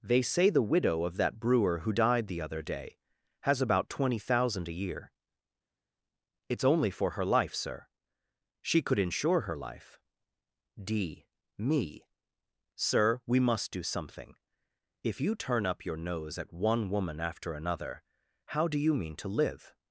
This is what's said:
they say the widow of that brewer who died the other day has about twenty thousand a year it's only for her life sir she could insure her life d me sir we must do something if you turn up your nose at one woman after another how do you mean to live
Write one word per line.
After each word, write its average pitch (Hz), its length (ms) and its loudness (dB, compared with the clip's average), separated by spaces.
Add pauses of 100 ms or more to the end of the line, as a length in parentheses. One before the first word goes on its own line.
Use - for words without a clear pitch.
they 120 180 4
say 180 280 2
the 151 140 4
widow 104 400 2
of 87 140 -2
that 98 220 0
brewer 113 400 4
who 101 140 -2
died 113 380 2
the 85 120 -4
other 78 220 -4
day 69 360 -8 (420)
has 139 200 2
about 107 280 2
twenty 127 300 0
thousand 117 500 0
a 82 40 -6
year 85 380 -6 (1400)
it's 120 140 -2
only 135 260 4
for 92 220 0
her 95 120 -2
life 104 300 0
sir - 340 -8 (720)
she - 220 0
could 120 160 2
insure 127 440 2
her 92 140 -4
life 62 420 -12 (840)
d 98 420 -2 (320)
me 110 500 0 (680)
sir 117 520 0
we 123 140 4
must 120 300 2
do 92 120 -4
something 73 520 -8 (680)
if 113 200 -2
you 202 120 0
turn 120 300 -2
up 92 220 -2
your 82 100 -4
nose 82 400 -4
at 82 160 -8
one 104 380 0
woman 90 280 -2
after 82 360 -6
another 76 480 -6 (480)
how 160 180 0
do 147 100 -2
you 151 160 2
mean 82 220 -4
to - 120 -8
live 101 460 -2 (160)